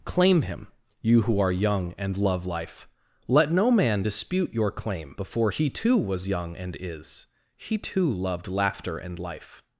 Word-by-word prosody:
Claim 180 -2 +5
Him, - - -7 0.3
you 115 0 +5
who 110 -2 +1
are 95 -2 +3
young 95 -2 0
and 95 -1 -4
love 95 -3 0
life; 85 -2 -7 0.4
let 150 +4 +5
no 190 +8 +4
man 115 - +4
dispute 110 - +1
your 110 -3 +1
claim. 80 -10 -7
Before 110 +3 -1
He 150 +8 0
too 235 - +3
was 95 - -1
young 90 -3 -3
and 90 -1 -7
is; 80 -4 -6 0.3
He 220 - -3
too 190 -6 +1
loved 90 -3 -4
laughter 95 -3 -1
and 90 -1 -9
life. 85 -3 -10
100 Hz, 170 wpm, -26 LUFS, 90-125 Hz, 0.4 s, Claim